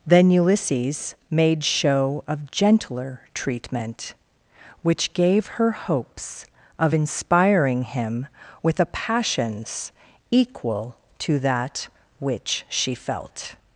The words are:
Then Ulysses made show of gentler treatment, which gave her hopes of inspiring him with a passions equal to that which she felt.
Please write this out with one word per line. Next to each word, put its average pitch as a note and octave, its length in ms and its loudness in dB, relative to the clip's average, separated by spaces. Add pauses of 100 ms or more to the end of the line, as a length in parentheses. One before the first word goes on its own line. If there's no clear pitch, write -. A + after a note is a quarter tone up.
Then F3+ 260 6
Ulysses E3+ 840 0 (140)
made D#3+ 340 2
show C#3 640 0
of D3+ 240 -8
gentler C3+ 720 0 (120)
treatment, - 800 -6 (680)
which - 320 -2
gave F#3 340 2
her A3+ 240 0
hopes - 760 -6 (300)
of D#3+ 180 2
inspiring D#3 920 2
him A#2+ 440 -4 (360)
with D#3+ 160 0
a F3 80 2
passions A#2 1040 -4 (400)
equal A#2+ 640 0 (240)
to D3 220 0
that B2+ 480 -2 (300)
which - 500 -4
she - 260 -4
felt. - 600 -8 (180)